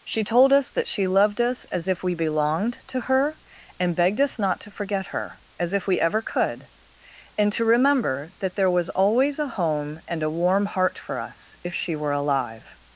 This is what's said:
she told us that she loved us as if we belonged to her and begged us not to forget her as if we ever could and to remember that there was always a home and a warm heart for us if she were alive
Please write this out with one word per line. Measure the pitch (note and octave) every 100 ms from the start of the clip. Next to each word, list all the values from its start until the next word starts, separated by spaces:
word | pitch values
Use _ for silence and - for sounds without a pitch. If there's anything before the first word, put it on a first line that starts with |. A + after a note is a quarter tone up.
she | - A#3
told | G#3 A#3+ C4
us | C#4 C4+
that | - -
she | -
loved | F#3 F#3+ G#3 G#3
us | A#3+ B3+
as | - F3+ E3+
if | F3+
we | F#3
belonged | E3 D#3+ D3+ D3+ D#3+ A3+ B3 -
to | C4
her | A3+ C4 C#4+ D#4+ - - - -
and | F3+
begged | E3 F3 G#3
us | C#4 -
not | G3 F3
to | -
forget | - G3 G3
her | F#3 B2+ G2 - - -
as | E3+
if | F#3+
we | G3 F#3
ever | E3 G#3
could | - C#4 E3+ A#2+ - - - - - - - -
and | G#3
to | G#3
remember | A3+ A#3+ C4+ C#4+ D#3+ C3+ D#3+ -
that | F#3
there | - F#3+
was | F3+ E3+
always | - G3 A#3 C#4+ C#4+
a | D4+
home | - E3 D3+ D3 D#3 -
and | E3
a | D#3
warm | D#3+ F3 G3
heart | G3+ F#3+ F#3 -
for | - C3
us | A#2 - - -
if | F3
she | - -
were | D#3 D3+
alive | C#3+ D3 C#3 A#2+ A2+ - - -